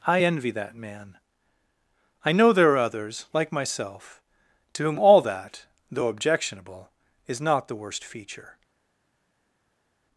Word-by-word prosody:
I 175 Hz, +2 st, +3 dB
envy 165 Hz, -9 st, 0 dB
that 105 Hz, 0 st, -10 dB
man. 105 Hz, -4 st, -17 dB, 1.1 s
I 155 Hz, -, +1 dB
know 225 Hz, +7 st, +6 dB
there 170 Hz, -7 st, +6 dB
are 140 Hz, -, +2 dB
others, 110 Hz, -2 st, -5 dB
like 155 Hz, 0 st, -2 dB
myself, 140 Hz, -4 st, -7 dB, 0.5 s
to -, -, -6 dB
whom 155 Hz, 0 st, -3 dB
all 200 Hz, -1 st, +9 dB
that, 95 Hz, -10 st, -9 dB, 0.3 s
though 120 Hz, -, -3 dB
objectionable, 105 Hz, -, -4 dB, 0.4 s
is 130 Hz, -, -8 dB
not 150 Hz, -4 st, -1 dB
the -, -, -9 dB
worst 105 Hz, -2 st, -10 dB
feature. -, -, -16 dB
130 Hz, 130 wpm, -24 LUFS, 105-160 Hz, 1.1 s, all